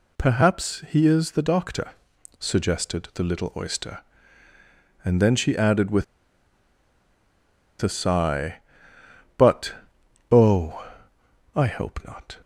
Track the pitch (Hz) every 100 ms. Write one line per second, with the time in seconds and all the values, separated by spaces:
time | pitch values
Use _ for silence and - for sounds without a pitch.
0 | _ - 135 120 165 - - - - 151
1 | 156 160 160 - 156 180 180 - - -
2 | _ _ - _ - 98 90 82 - 87
3 | - - 87 87 92 - 92 - - -
4 | _ _ _ _ - _ _ _ _ _
5 | 95 90 104 123 - - 107 107 98 101
6 | - _ _ _ _ _ _ _ _ _
7 | _ _ _ _ _ _ _ - 101 -
8 | 92 90 82 71 78 - _ _ - -
9 | - - _ - 123 - - - _ _
10 | _ _ _ 120 110 95 80 - - -
11 | _ _ _ _ _ - 131 - 107 -
12 | - - - -